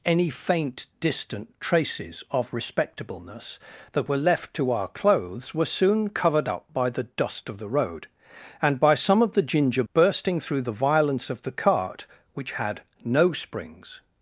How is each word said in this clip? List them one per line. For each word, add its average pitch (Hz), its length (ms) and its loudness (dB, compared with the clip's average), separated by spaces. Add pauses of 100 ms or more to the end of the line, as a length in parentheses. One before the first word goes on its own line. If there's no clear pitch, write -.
Any 170 240 2
faint 151 580 -4 (120)
distant - 600 -6
traces - 720 -2
of 123 220 -2
respectableness 104 1040 -8 (320)
that 135 180 -2
were 139 80 0
left 156 380 0
to 127 160 0
our 104 160 0
clothes 113 680 0
were 160 120 0
soon 208 440 0
covered 151 380 2
up 95 260 -6
by 127 160 0
the 123 140 -4
dust - 460 -6
of 101 100 -10
the 104 100 -10
road 104 380 -2 (540)
and 143 180 2
by 151 160 6
some 196 260 4
of 233 120 2
the 208 80 4
ginger 131 420 2 (100)
bursting 170 460 2
through 139 220 -2
the 120 100 -4
violence 139 580 2
of 123 120 -8
the 127 100 -8
cart, 127 540 0 (280)
which 131 180 -10
had 107 300 -6 (220)
no 147 280 2
springs. 85 680 -12 (220)